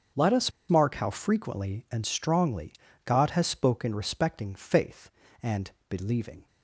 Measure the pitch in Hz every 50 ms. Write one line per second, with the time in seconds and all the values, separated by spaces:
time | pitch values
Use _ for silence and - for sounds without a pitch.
0 | _ _ _ 131 151 190 240 254 - - - _ _ - 175 160 151 139 - -
1 | 107 98 - - - - 220 214 - - - 98 98 98 98 113 - _ 120 113
2 | 107 - - - - 160 165 175 180 151 113 85 76 - - - _ _ _ _
3 | _ - 120 127 147 147 - 175 170 - - _ - 131 120 - - 117 104 104
4 | 104 - - _ 165 160 - - 110 98 95 - - - - - - - - -
5 | - - _ _ _ _ _ _ - 117 107 101 95 - _ _ _ _ 104 85
6 | 92 104 120 117 107 - - - - _ _ _